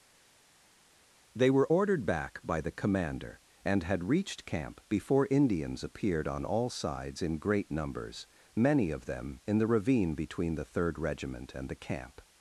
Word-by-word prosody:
They 130 +3 +6
were 135 +1 +6
ordered 195 +4 +3
back 80 -7 -2
by - - -1
the - - -4
commander, 90 - -2 0.2
and 100 +1 +2
had 90 0 -2
reached 195 +4 +1
camp - - -6
before 135 +7 +3
Indians 100 - +3
appeared 75 -1 -2
on 70 0 -4
all 115 +5 0
sides 70 - -5
in 80 -3 -1
great 100 +4 0
numbers, 70 -4 -6 0.3
many 130 - +5
of 65 -5 -6
them 65 +1 -8
in 105 0 +3
the 110 - +4
ravine 110 - +3
between 80 +1 -3
the 75 -2 -5
Third 85 -3 -1
Regiment 70 -5 -5
and 65 +1 -8
the - - -6
camp. - - -9
90 Hz, 160 wpm, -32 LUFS, 70-115 Hz, 0.3 s, They